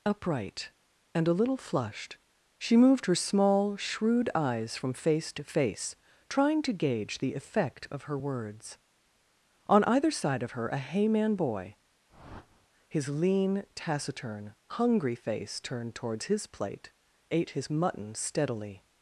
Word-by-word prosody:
Upright 175 - -3 0.4
and 165 0 +1
a 170 - +6
little 235 +8 +2
flushed, - - -5 0.4
she 235 - +3
moved 255 +2 +8
her 180 -2 +4
small, 200 +3 +4
shrewd 230 +4 +1
eyes 120 -7 -1
from 130 -2 -3
face 155 +3 0
to 145 - -8
face, - - -1 0.3
trying 295 +3 +3
to 260 -3 0
gauge 130 - -2
the 135 +1 -2
effect 190 - -3
of 145 -2 -9
her 145 -1 -5
words. 120 -6 -7 0.9
On 205 +2 +8
either 270 +10 +4
side 150 - -1
of 120 - -5
her 115 -2 -4
a - - -3
Hayman 215 +9 +2
boy, 105 - -3 1.1
his 150 -4 -2
lean, 190 +6 +1
taciturn, 125 -9 -6
hungry 225 - +2
face 110 -3 -5
turned 115 -2 -7
towards 110 -2 -5
his 205 +1 -1
plate, 100 -2 -9 0.4
ate 165 +2 0
his 140 -1 -5
mutton 150 - -2
steadily. 110 - -3
155 Hz, 140 wpm, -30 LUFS, 120-205 Hz, 1.1 s, moved